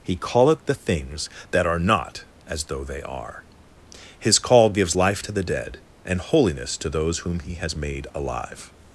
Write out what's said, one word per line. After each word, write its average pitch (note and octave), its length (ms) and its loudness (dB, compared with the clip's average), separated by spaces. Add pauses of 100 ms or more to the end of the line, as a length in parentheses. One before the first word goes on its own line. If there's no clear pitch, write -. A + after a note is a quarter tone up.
He - 140 -4
calleth C3 500 4
the C#3 100 0
things D2 540 -4 (220)
that F2+ 140 2
are E2+ 140 0
not F2+ 460 0 (220)
as - 180 -6
though C#2 180 -8
they C#2 180 -10
are: - 440 -12 (720)
His - 220 2
call A#2 300 8
gives F#2 280 2
life F#2+ 280 2
to - 100 -10
the G2 120 -2
dead, C2+ 360 -6 (240)
and F2+ 160 -4
holiness F2 580 2
to D#2+ 120 -6
those D#2 300 -2
whom F2 200 -6
He D#2 160 -10
has D#2+ 200 -8
made C#2+ 380 -6
alive. B1 600 -8 (200)